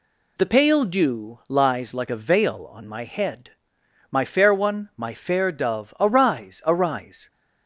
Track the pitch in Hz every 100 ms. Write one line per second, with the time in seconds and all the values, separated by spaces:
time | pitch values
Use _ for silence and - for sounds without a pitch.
0 | _ _ _ - 185 247 294 302 220 185
1 | 147 117 107 117 _ 135 139 127 123 123
2 | 123 117 110 190 190 101 78 107 107 110
3 | 120 - 190 117 - _ _ _ _ _
4 | _ 135 127 - 202 196 208 208 208 -
5 | 117 107 - 185 190 139 131 110 104 -
6 | 208 254 254 139 98 - 160 170 175 123
7 | 101 - - _ _ _